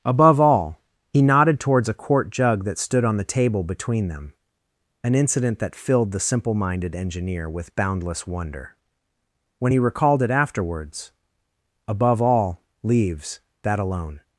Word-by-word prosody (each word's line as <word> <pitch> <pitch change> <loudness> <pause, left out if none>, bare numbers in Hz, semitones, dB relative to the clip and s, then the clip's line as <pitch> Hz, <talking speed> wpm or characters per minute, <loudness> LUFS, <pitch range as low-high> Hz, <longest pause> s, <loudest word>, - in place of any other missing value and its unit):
Above 155 +4 +6
all" 105 - +4 0.3
he 140 - +5
nodded 140 +2 +6
towards 130 -5 +2
a 110 - -1
quart 135 -1 0
jug 115 -3 +1
that 100 -1 -5
stood 125 -2 0
on 110 -2 +1
the 100 - -3
table 120 -4 0
between 100 +4 -4
them, 75 -3 -12 0.7
an 120 +1 0
incident 130 -5 +1
that - - -6
filled 120 -6 0
the 100 - -5
simple 115 +2 0
minded 90 -4 -4
engineer 90 -2 -6
with 85 +2 -11
boundless 95 -4 -3
wonder 80 -7 -10 0.8
when 125 +1 +1
he 130 - +4
recalled 145 +3 +2
it 125 0 +1
afterwards 85 - -3 0.8
"above 120 +2 +1
all, 110 -8 +1 0.2
leaves 105 -9 -1 0.2
that 105 0 -1
alone." 85 -7 -6
105 Hz, 150 wpm, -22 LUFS, 90-125 Hz, 0.8 s, Above